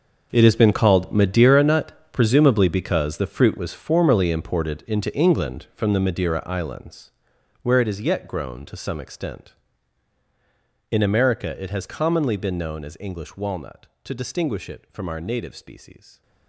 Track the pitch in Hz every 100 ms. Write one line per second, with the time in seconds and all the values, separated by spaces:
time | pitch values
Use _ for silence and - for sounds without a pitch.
0 | _ _ _ 120 113 104 110 98 110 95
1 | 90 104 98 117 123 139 147 156 - -
2 | _ - 110 135 151 104 92 90 - 85
3 | 73 78 95 - 120 - 87 - - 165
4 | 165 107 87 80 - 87 78 76 - 107
5 | 101 117 175 123 71 67 - _ 107 98
6 | 95 90 87 80 - 90 78 52 - -
7 | - _ _ _ _ _ 123 127 113 101
8 | 120 175 - 90 67 62 71 92 - 80
9 | 67 - 87 52 - _ _ _ _ _
10 | _ _ _ _ _ _ _ _ _ 110
11 | 101 110 131 113 87 71 92 98 - -
12 | 160 165 139 104 101 90 82 78 73 -
13 | 98 85 78 - 101 90 58 - _ _
14 | - 123 123 - 160 101 - 76 _ -
15 | 92 80 87 120 78 - - 52 - -
16 | _ _ _ _